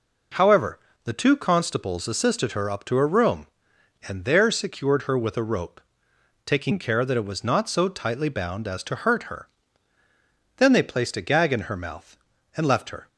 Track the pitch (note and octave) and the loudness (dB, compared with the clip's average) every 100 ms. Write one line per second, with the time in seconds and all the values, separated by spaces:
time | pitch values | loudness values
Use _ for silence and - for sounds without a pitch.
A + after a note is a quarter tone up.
0 | _ _ _ - G3 G3+ G#2+ - _ _ | _ _ _ 2 6 6 4 -8 _ _
1 | - A2+ C4 C#4 - E3+ E3+ - G2 F2 | -10 0 4 4 4 2 2 -4 -4 -4
2 | - A2 B3 - B2 G#2+ G2+ G2+ - B2+ | -4 0 0 0 -2 -2 -4 -6 -2 2
3 | D3 G3+ A3 E2+ D2+ _ _ _ _ _ | 2 4 2 0 -10 _ _ _ _ _
4 | - F#2+ F#2 E3+ A3 G#3+ G3+ - C#3 C#3 | -10 -8 2 4 4 0 -6 -4 0 0
5 | - C3 A2 A#2+ A2+ G#2 - - _ _ | 0 -2 -2 -2 -2 -4 -4 -12 _ _
6 | _ _ _ _ - C#3+ C#3+ F#3+ - A2+ | _ _ _ _ -2 -2 0 -4 -2 -2
7 | C3 A#2+ G2+ F#2+ A2+ D#3+ A3 - F#3 F#3 | 0 -2 -2 -6 -2 -2 0 -2 -2 -2
8 | A2+ A#2 D#3 A2+ F2 F#2+ G#2+ F#2 - B2+ | -6 -4 -4 -4 -6 -6 -6 -8 -8 -4
9 | C#3 C#3+ - - - _ _ _ _ _ | -2 -2 -4 -14 -16 _ _ _ _ _
10 | _ _ _ _ _ _ C4+ A#3 - B2 | _ _ _ _ _ _ 6 6 2 -2
11 | A#2+ - F2+ D3 E3 A#2+ F#2 F#2+ E2+ D#2 | -4 -6 0 2 2 0 -4 -6 -8 -12
12 | - _ _ _ _ - D#3 A#2 - D#2+ | -18 _ _ _ _ -2 2 2 0 -16
13 | - | -16